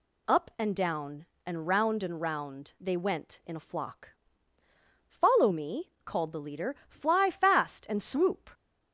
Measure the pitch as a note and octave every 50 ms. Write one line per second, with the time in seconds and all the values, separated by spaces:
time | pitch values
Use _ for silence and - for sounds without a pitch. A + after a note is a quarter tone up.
0 | _ _ _ _ _ - B3 - - - _ - A3 G#3+ F#3+ F#3 F#3 E3+ D#3+ D3+
1 | D3 C#3+ D3 D3 E3+ _ _ _ _ F3+ F3 E3 D#3 E3 F#3 G3+ A3 A3 A3 G#3+
2 | G3 F3 E3+ D#3+ E3 D#3+ D#3 D3 D3 C#3 C3+ C3+ D3 - _ _ F#3 F#3 F#3 F3
3 | F3 G3+ F#3 D3+ - _ - - _ - E3 D#3+ - - - E3 C3+ - - _
4 | - - _ _ _ _ _ _ _ _ _ _ _ _ _ _ _ _ _ _
5 | _ _ - - - A4 C5 A#4 D4+ G#3 F3 D#3 D3 D3 F#3+ D4 F4+ _ _ _
6 | _ - - F#3 E3 D#3 D#3 D#3+ C#3+ D3 C#3+ C#3+ F3 B3 C#4+ - - _ - -
7 | - D4+ E4+ F#4+ G4 F#4+ - - - G4 F#4+ C4 F3 - - - - - G#3+ G#3
8 | - - - C4+ F4+ F#4 - _ _ - - _ _ _ _ _ _ _